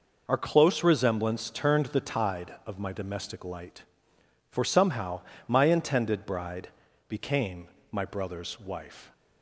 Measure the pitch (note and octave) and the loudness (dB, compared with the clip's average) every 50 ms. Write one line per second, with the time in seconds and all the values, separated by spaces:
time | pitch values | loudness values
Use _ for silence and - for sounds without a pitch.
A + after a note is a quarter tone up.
0 | _ _ _ _ _ - B2+ B2+ - - - D3+ D3+ E3+ F3+ - - F3 D#3+ B2 | _ _ _ _ _ -2 -2 -2 -2 4 6 8 8 8 4 4 4 4 4 6
1 | B2+ A#2+ A2+ G#2+ A2 A2 A2+ A#2 - - - - - D3 D3+ D3+ D3 - - C#3 | 4 2 2 2 0 0 -2 -2 -6 -10 -10 0 2 4 4 4 2 0 -2 -2
2 | - - - A2+ A2 G2+ F#2+ F2 F2+ - - - _ A2+ G2+ F#2 G2+ F#2+ F#2 - | -2 -2 -2 -2 0 0 -2 -4 -8 -12 -14 -14 _ -12 -8 -6 -6 -6 -6 -6
3 | G2 G2 G2+ G2+ - - - - - F2+ F2+ F2 F2 F#2 _ - - _ _ _ | -6 -6 -6 -8 -8 -10 -12 -12 -10 -10 -10 -10 -12 -14 _ -20 -20 _ _ _
4 | _ _ _ _ _ _ _ _ _ _ _ - B2 - - - G3 G3 C3+ A#2 | _ _ _ _ _ _ _ _ _ _ _ -2 -2 4 4 4 4 4 0 -4
5 | F#2+ F2+ F2+ F#2 - - - - - - A#2+ C3 C#3 D#3+ E3+ E3+ - - C#3+ B2 | -6 -6 -8 -10 -10 -18 -20 -18 -4 0 4 4 6 6 4 4 2 0 0 0
6 | A#2 G#2+ A2 F#2+ F#2 - F#2+ F2+ F2 F2 F2 F#2 F2+ - _ _ _ _ _ _ | 2 0 -2 -2 -2 -6 -6 -6 -4 -8 -10 -10 -12 -14 _ _ _ _ _ _
7 | _ _ A2 G#2 - - C#3+ C#3+ A#2+ F#2+ F2+ F2 E2+ - _ _ _ _ - G#2 | _ _ -10 -10 -4 -2 -2 -2 -2 -2 -6 -12 -14 -18 _ _ _ _ -6 -6
8 | F#2+ F#2 - G2+ F#2+ F2+ F2+ E2+ F2 - - - G#2 F#2+ F#2 D#2+ D#2 C#2+ - - | -6 -4 -6 -6 -6 -6 -8 -10 -10 -12 -12 -12 -10 -8 -8 -8 -10 -14 -20 -20
9 | - - _ _ _ _ _ _ | -20 -20 _ _ _ _ _ _